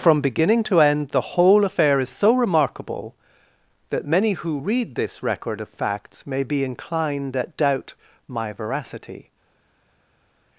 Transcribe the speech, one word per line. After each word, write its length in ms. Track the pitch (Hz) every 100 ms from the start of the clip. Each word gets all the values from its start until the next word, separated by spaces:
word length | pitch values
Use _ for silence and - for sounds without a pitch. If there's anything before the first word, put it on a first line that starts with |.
From 180 | 175 151
beginning 440 | 135 117 165 233
to 180 | 208 175
end 280 | 147 147 143
the 100 | 135
whole 420 | - - 180 208
affair 360 | 202 - 151 139
is 100 | 127
so 240 | - 208
remarkable 800 | 254 226 165 143 - 104 110 110 _ _ _ _ _ _ _ _
that 120 | 139
many 280 | 143 170 220
who 260 | 175 165
read 400 | 147 151 247 190
this 300 | 120 110 -
record 360 | 123 98 - 104
of 80 | 107
facts 540 | - 117 104 - -
may 200 | - 135
be 180 | 127 147
inclined 720 | 131 123 - 165 156 143 139
at 240 | 127 175 -
doubt 380 | 143 139 - - _ _ -
my 240 | 120 110
veracity. 800 | 104 110 139 135 123 - 104 - _ _ _ _ _ _ _ _ _ _ _ _